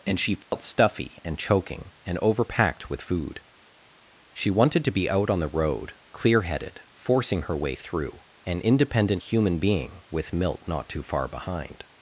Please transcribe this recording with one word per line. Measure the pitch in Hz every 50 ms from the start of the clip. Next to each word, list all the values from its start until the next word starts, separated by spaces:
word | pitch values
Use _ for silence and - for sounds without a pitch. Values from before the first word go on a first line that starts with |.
| _
And | 104 98 90
she | - - 98
felt | - - - - - -
stuffy | - - - 117 104 - - 76 - - - -
and | 85 78
choking | - - - 104 98 - - - - - - - - -
and | 95 87 -
overpacked | - 110 107 117 117 - - - 110 82 - - - -
with | 71 67
food. | - - 90 85 73 - - - - - - - - - - - - - - - - - - - - - -
She | - - 104
wanted | 95 101 120 151 - 170 147
to | 127
be | 95 98 90 -
out | 95 98 104 104
on | 101 90
the | 80
road, | 73 80 80 80 78 67 53 - - - - - -
clear | - - - 117 113 113
headed, | 92 85 76 69 - - - - - - -
forcing | - - - 127 131 117 - 104 87 78
her | - 85
way | 73 73 69 64
through, | - - - - 82 71 - - - - - - - -
an | 90 87 87
independent | - 110 127 135 143 - - 117 104 98 101 90
human | - - 113 113 107 95 87 80
being | 85 101 104 82 64 - - - - -
with | 78 80 76 -
Milt | - 85 90 85 - - - -
not | 82 69 60 -
too | - 80
far | 71 - - 71 65 65
behind. | - - - 95 90 85 69 - - - - - - -